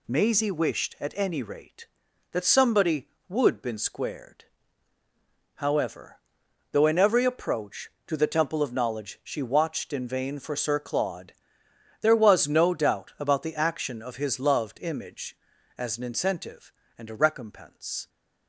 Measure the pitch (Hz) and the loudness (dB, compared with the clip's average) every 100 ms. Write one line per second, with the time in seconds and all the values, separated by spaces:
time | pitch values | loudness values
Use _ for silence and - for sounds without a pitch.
0 | - 131 220 220 214 160 160 117 - - | -2 0 2 0 -2 0 0 0 -8 -6
1 | 147 - 196 160 101 90 - - - _ | -8 -4 -4 -4 -6 -10 -14 -20 -20 _
2 | _ _ _ 180 - 262 254 214 175 151 | _ _ _ -4 2 4 4 4 2 0
3 | - _ _ 196 233 110 127 107 - - | -6 _ _ 2 2 2 -6 -6 -8 -4
4 | 123 87 - _ _ _ _ _ _ _ | -6 -6 -16 _ _ _ _ _ _ _
5 | _ _ _ _ _ _ 143 151 123 - | _ _ _ _ _ _ 0 0 0 -6
6 | 64 - _ _ _ _ _ 143 151 160 | -18 -20 _ _ _ _ _ 4 4 4
7 | 202 233 254 254 - 120 104 - - _ | 4 4 2 -2 -4 -4 -4 -12 -16 _
8 | - 147 151 165 151 156 143 123 117 110 | -6 0 2 2 0 0 -2 0 -2 -2
9 | 101 - - - 123 139 160 - - 135 | -8 -16 -10 -6 2 2 2 -4 -6 -6
10 | 123 131 135 143 - 143 - 147 - 139 | -4 -4 -4 -6 -6 -4 -2 -2 0 -2
11 | 101 90 92 _ _ _ _ _ _ _ | -2 -6 -16 _ _ _ _ _ _ _
12 | 214 226 214 185 143 151 175 170 143 104 | 4 6 8 6 4 4 4 4 2 0
13 | - _ 143 139 165 156 165 160 - 113 | -6 _ 0 0 0 -2 -2 -2 -8 -8
14 | 117 127 143 120 135 135 110 - 175 139 | -10 -6 -4 0 2 0 -2 -8 -6 -6
15 | 95 - - _ _ _ _ - 123 117 | -8 -12 -14 _ _ _ _ -8 -6 -6
16 | 123 117 185 180 104 85 - _ _ - | -6 -2 -2 -4 -8 -14 -20 _ _ -16
17 | 113 110 156 - 110 - 82 _ - - | -12 2 2 2 -14 -14 -20 _ -12 -12
18 | - _ _ _ | -12 _ _ _